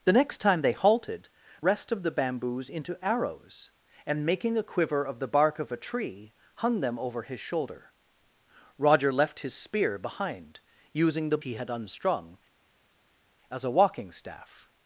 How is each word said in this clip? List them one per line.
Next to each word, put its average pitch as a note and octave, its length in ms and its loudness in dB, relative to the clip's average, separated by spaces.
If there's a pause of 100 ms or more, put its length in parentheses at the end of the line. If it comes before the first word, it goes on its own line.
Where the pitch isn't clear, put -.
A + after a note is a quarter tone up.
The F#3 100 6
next C#4+ 260 4
time F3+ 240 4
they C3 80 4
halted, G3 580 2 (360)
Rest G3 260 2
of G3+ 120 -2
the E3 80 0
bamboos B2+ 580 -2
into D#3+ 340 -8
arrows G3+ 680 -4 (340)
and, D3 220 -2
making A3+ 320 0
a G#3 40 -2
quiver D3 440 0
of B2 140 -8
the C3+ 60 -4
bark D3 320 4
of C3 140 -4
a A#2+ 40 -4
tree, A2 580 -8 (220)
hung A#3 240 0
them A#2+ 180 -2
over A#2+ 240 -4
his B2 180 -10
shoulder. B2+ 520 -6 (840)
Roger C#3 340 6
left C#3 280 0
his C3 160 -4
spear C#3+ 420 -2
behind; G2 640 -8 (320)
using D#3 380 2
the D3+ 80 2
he C3+ 160 -8
had A#2+ 160 -8
unstrung, A2 640 -4 (1120)
as B2 120 -8
a B2+ 80 -2
walking C3+ 400 2
staff. - 600 -12 (160)